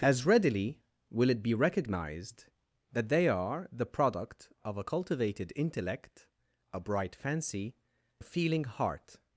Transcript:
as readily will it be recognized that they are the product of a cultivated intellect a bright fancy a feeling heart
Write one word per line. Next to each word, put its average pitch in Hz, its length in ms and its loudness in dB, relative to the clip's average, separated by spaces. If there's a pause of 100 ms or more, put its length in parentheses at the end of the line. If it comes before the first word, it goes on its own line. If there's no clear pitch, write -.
as 127 240 4
readily 147 560 4 (300)
will 120 180 4
it 117 140 2
be 113 100 2
recognized 95 920 -2 (460)
that 117 180 -2
they 165 180 4
are 117 440 0
the 120 140 -2
product - 640 -2 (120)
of 104 120 -6
a 101 80 -6
cultivated 120 760 -2
intellect - 720 -4 (440)
a 95 60 -6
bright 98 380 -4
fancy 135 580 -6 (420)
a - 60 -20
feeling 160 400 0
heart 107 560 -4 (160)